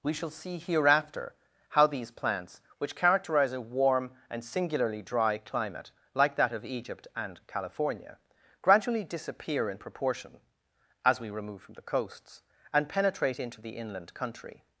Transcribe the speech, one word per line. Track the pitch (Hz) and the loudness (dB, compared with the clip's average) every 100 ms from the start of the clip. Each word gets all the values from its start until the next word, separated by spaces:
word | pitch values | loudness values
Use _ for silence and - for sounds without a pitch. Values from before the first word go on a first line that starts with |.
We | 143 | -4
shall | 156 160 | -4 -6
see | - 185 175 | -8 -10 -8
hereafter | - 160 147 151 156 - 62 _ _ _ _ | 0 4 6 6 4 -10 -10 _ _ _ _
how | 151 151 | 6 6
these | 139 117 | 4 -8
plants, | - 123 98 87 - _ _ | -2 0 0 -4 -18 _ _
which | 147 | -6
characterize | - 180 185 185 151 135 | 2 4 4 2 2 2
a | 127 | 0
warm | 113 123 135 131 127 - _ | -4 2 4 2 -2 -12 _
and | 117 | -8
singularly | 117 180 175 147 117 107 | -4 -2 0 0 0 -2
dry | 98 120 110 107 | -2 2 2 0
climate, | - 123 107 85 - _ _ | -4 -4 -4 -6 -14 _ _
like | 135 143 | 2 2
that | 147 123 | 4 0
of | 113 | 0
Egypt | 113 127 123 101 - | -6 -8 -8 -12 -10
and | 117 104 87 - | -8 -8 -10 -8
California, | 101 92 - 151 113 - - _ _ _ _ | -6 -6 -2 -4 -4 -12 -20 _ _ _ _
gradually | 180 208 233 233 | 6 6 4 -4
disappear | 180 165 - - - 143 110 | -4 -6 -6 -10 -4 -2 -2
in | 98 | -4
proportion | - - 135 123 - - _ _ _ _ _ _ | -12 -4 -4 -4 -10 -20 _ _ _ _ _ _
as | 123 123 | 2 2
we | 113 | -4
remove | 104 104 98 | -6 -8 -10
from | - | -14
the | - | -18
coasts, | - 135 104 - - - _ _ - | -2 -2 -2 -12 -20 -20 _ _ 0
and | 147 147 | 0 0
penetrate | 196 196 185 139 127 | 0 0 0 -2 -2
into | 123 117 | -8 -8
the | 110 110 | -10 -8
inland | 113 95 87 | -8 -8 -10
country. | - 123 113 - - _ _ | -8 -8 -8 -16 -18 _ _